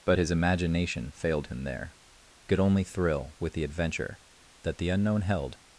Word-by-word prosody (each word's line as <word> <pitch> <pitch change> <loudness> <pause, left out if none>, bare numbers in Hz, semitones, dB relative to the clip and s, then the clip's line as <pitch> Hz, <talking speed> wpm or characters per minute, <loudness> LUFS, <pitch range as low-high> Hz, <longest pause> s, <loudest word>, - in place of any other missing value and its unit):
But 90 0 +5
his 90 -1 +3
imagination 85 0 +2
failed 80 -4 -1
him 60 +2 -8
there; 70 -3 -7 0.5
could 95 - +3
only 95 0 +5
thrill 80 -5 -1
with 80 -2 -3
the 80 - -2
adventure 80 +2 -3 0.4
that - - -3
the 85 - -1
unknown 105 +3 +3
held. 90 -9 -1
85 Hz, 165 wpm, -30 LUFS, 80-90 Hz, 0.5 s, But